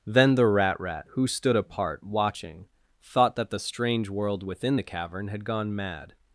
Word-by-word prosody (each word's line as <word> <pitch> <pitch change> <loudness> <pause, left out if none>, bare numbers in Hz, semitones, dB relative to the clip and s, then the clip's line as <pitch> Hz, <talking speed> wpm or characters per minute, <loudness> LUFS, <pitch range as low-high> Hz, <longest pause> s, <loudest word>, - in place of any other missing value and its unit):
Then 130 +5 +7
The 125 -2 +6
Rat 100 -2 +3
Rat, 90 -3 -7
who 130 0 0
stood - - +2
apart, - - -3
watching, 105 0 -3 0.4
thought 125 -1 +3
that 115 -3 -4
the 100 - -4
strange 115 0 -1
world 100 -1 -3
within 120 +9 -1
the 135 - +1
cavern 85 +4 -7
had 105 0 -8
gone 110 -1 -3
mad! 90 -8 -7
105 Hz, 180 wpm, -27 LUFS, 95-120 Hz, 0.4 s, Then